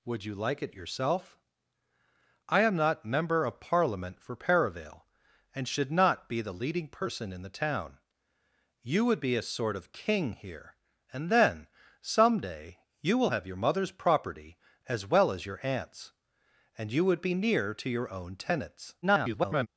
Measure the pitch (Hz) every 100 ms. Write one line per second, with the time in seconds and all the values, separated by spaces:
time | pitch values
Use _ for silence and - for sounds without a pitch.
0 | 120 117 107 98 110 143 113 98 87 -
1 | 131 180 - _ _ _ _ _ _ _
2 | _ _ _ _ - 175 220 180 151 160
3 | 110 139 165 165 131 - - 175 156 98
4 | 90 92 - 120 - 180 120 85 78 -
5 | _ _ _ _ _ 135 127 - 139 165
6 | 185 120 _ 117 104 90 131 170 156 -
7 | 190 - 104 92 95 - 151 127 78 71
8 | _ _ _ _ _ _ _ _ 117 175
9 | 240 185 135 120 - - 110 98 - -
10 | - 214 143 - 98 76 - _ _ _
11 | _ 127 165 233 180 80 76 _ - _
12 | - - 226 220 98 78 82 - _ _
13 | 151 247 220 117 92 92 120 170 190 -
14 | 180 156 120 78 78 - _ _ - 117
15 | 95 175 170 95 101 98 135 127 82 -
16 | - _ _ _ _ _ _ - 107 127
17 | 190 170 190 180 220 180 101 107 135 120
18 | 123 95 87 92 - 170 82 - - _
19 | 185 196 113 107 190 165 202